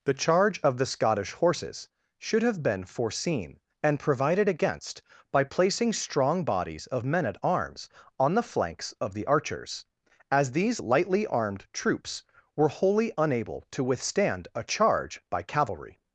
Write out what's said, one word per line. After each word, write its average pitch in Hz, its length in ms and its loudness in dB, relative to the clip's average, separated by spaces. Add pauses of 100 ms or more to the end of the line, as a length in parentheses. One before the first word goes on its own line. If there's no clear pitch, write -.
The 135 180 0
charge 185 380 4
of 131 160 2
the 127 100 2
Scottish 107 460 0
horses - 540 -2 (300)
should - 240 0
have 214 220 -2
been 98 220 0
foreseen 110 720 -4 (240)
and 147 160 2
provided 156 500 2
against 156 540 -2 (300)
by 139 120 4
placing 196 500 2
strong 156 520 0
bodies 85 420 -2
of 127 160 -4
men 151 220 0
at 98 160 -4
arms 131 480 -2 (300)
on 147 160 4
the 233 100 2
flanks - 560 -4
of 104 140 -4
the 104 100 -4
archers, - 600 -2 (440)
as 139 220 2
these 202 300 0
lightly 180 460 2
armed 104 460 -2
troops - 540 -4 (320)
were 147 180 4
wholly 214 420 2
unable 113 540 0
to 131 140 -2
withstand 123 680 -2
a 113 100 -6
charge 101 680 0
by 87 120 -2
cavalry. 92 560 -4 (160)